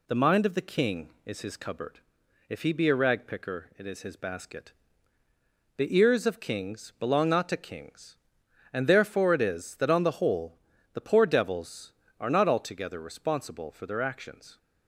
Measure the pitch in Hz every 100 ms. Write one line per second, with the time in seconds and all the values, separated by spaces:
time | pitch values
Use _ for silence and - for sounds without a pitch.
0 | _ 120 139 196 208 180 - - 120 87
1 | 76 _ - 104 107 - - 90 - -
2 | _ _ _ _ _ 110 156 156 160 131
3 | 131 117 - 104 - 90 - - 98 95
4 | 98 82 95 90 - 87 - _ _ _
5 | _ _ _ _ _ _ _ - 139 180
6 | 226 240 220 - - 104 95 107 - _
7 | 120 139 160 165 180 170 - 82 71 -
8 | - _ _ _ _ _ _ 127 131 196
9 | 208 202 185 165 107 85 - - 139 170
10 | 170 - 165 90 82 _ _ _ _ -
11 | - 214 214 143 92 87 82 - - _
12 | _ _ 110 175 190 117 - 98 90 85
13 | 80 - 156 151 - 80 78 - 95 107
14 | 131 127 - - - - _ _